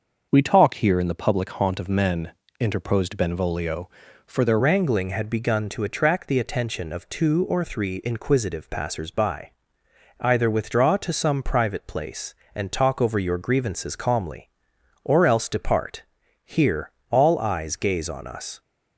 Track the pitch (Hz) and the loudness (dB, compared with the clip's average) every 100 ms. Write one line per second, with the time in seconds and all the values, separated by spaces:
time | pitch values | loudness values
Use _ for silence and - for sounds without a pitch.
0 | _ _ _ 139 139 196 156 - 107 90 | _ _ _ 4 6 6 6 4 2 2
1 | 90 82 - 98 95 - 98 95 92 98 | 0 0 0 0 -2 0 -2 0 -2 0
2 | 95 85 80 _ _ _ 113 98 - 101 | 2 0 -6 _ _ _ -2 -2 0 0
3 | 92 98 87 87 90 85 85 80 - - | 0 -2 -2 0 -2 -2 -4 -6 -8 -18
4 | - - _ - 113 110 135 196 165 107 | -20 -20 _ -2 2 2 2 2 2 0
5 | 92 92 107 113 120 110 104 - 101 - | -2 -4 -4 -4 0 -2 -2 -4 -6 0
6 | 151 180 - 131 117 127 117 - 82 85 | 0 0 -2 -2 -2 -4 -4 -6 -6 -8
7 | - - 156 156 - 180 170 - 98 92 | -10 -2 0 2 0 -2 -2 -4 -4 -4
8 | 120 117 - 139 104 78 - - 80 - | -4 -6 2 2 2 -6 -8 -6 -6 -6
9 | 80 - 107 78 - _ _ _ _ _ | -6 -2 -2 -2 -12 _ _ _ _ _
10 | _ _ 123 123 117 110 - 120 135 196 | _ _ 0 2 2 0 0 2 4 2
11 | - 156 160 143 - 127 113 98 - - | -2 -2 0 0 0 0 0 -4 -6 -8
12 | 78 - - _ _ - 98 - 131 131 | -6 -10 -14 _ _ -8 -6 0 0 2
13 | 117 110 90 90 90 131 120 85 - - | 0 0 0 -2 0 0 0 -6 -8 -4
14 | - 120 85 64 - _ _ _ _ _ | -2 -2 -2 -10 -18 _ _ _ _ _
15 | - 151 165 113 - - - 95 - - | 0 4 6 4 0 -4 0 0 0 -16
16 | _ _ _ _ _ - 131 78 76 _ | _ _ _ _ _ 2 2 2 -6 _
17 | _ 120 151 170 110 87 80 - 104 90 | _ 4 4 2 -2 -4 -4 -4 -2 -2
18 | 78 69 60 - - - _ _ _ | -4 -8 -10 -12 -14 -16 _ _ _